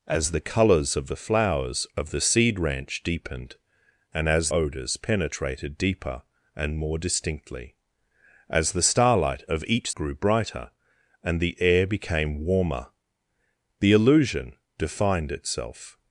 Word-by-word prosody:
As 80 +1 0
the 80 - -2
colours 95 -11 +3
of - - -4
the - - -5
flowers 95 - 0
of - - -6
the - - -4
Seed 115 -3 +4
ranch 70 -4 -4
deepened, 65 -7 -7 0.6
and 80 0 -2
as 80 0 +2
odours 70 -5 -1
penetrated 70 +2 -4
deeper 95 -1 -3 0.3
and 75 +1 -4
more 80 +1 -4
distinctly, 75 -7 -4 0.7
as 80 0 +2
the 90 -2 -2
starlight 120 - +4
of 80 -1 -4
each 115 +2 0
grew 70 -2 -6
brighter 105 +3 -1 0.5
and 85 -1 -2
the 85 0 -1
air 90 +1 +5
became 80 -7 -3
warmer, 85 -7 -1 0.9
the 100 +1 +5
illusion 110 - +4 0.2
defined 95 -8 -1
itself. - - -7
80 Hz, 130 wpm, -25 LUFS, 75-100 Hz, 0.9 s, air